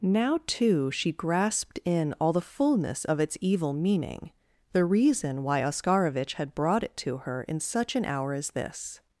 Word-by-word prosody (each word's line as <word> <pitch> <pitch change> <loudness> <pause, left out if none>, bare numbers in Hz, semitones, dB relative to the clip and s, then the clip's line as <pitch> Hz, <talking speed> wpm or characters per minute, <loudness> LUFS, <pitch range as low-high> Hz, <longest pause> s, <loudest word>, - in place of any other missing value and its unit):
Now, 230 - +3
too, 190 - +3
she 165 +5 -1
grasped 175 +7 0
in 165 -4 +1
all 160 +1 +3
the 180 - +2
fullness 280 - 0
of 155 0 0
its 155 0 0
evil 185 -7 +1
meaning 175 +2 -1 0.4
the 180 -1 +5
reason 195 - +3
why 140 0 +1
Oscarovitch 145 -2 +1
had 145 -1 -6
brought 170 +10 +2
it - - -7
to 130 -2 -4
her 130 -1 -6
in 160 +5 -5
such 235 - -2
an 245 -4 +1
hour 140 0 -3
as 140 +1 -4
this. - - -7
165 Hz, 175 wpm, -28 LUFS, 140-200 Hz, 0.4 s, the